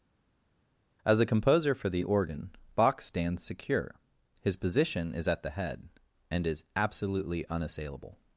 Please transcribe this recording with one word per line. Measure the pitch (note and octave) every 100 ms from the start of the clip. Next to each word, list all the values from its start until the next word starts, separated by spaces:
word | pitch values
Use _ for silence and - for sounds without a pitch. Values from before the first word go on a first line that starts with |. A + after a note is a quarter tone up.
| _ _ _ _ _ _ _ _ _ _
As | - A2
a | A#2
composer | G#2+ C3+ D#3+ D3+
for | C3+ G2
the | F2+
organ, | F2+ G2+ E2 D#2 F2+ - - -
Bach | A#2 -
stands | - F2+ E2+ F2+
secure | - F2+ - C3 C2+ - _ _ _ _
his | G#2 F2+
position | F#2 G2+ D#3+ - E2+
is | D#2+ E2
at | E2
the | D2
head, | E2 F2 B1 - - _ _ _
and | F2 E2
is | D2+ - -
absolutely | G#2 - G2+ G2 D#2 E2+ -
unassailable. | E2 D#2+ - D2 C#2 - - _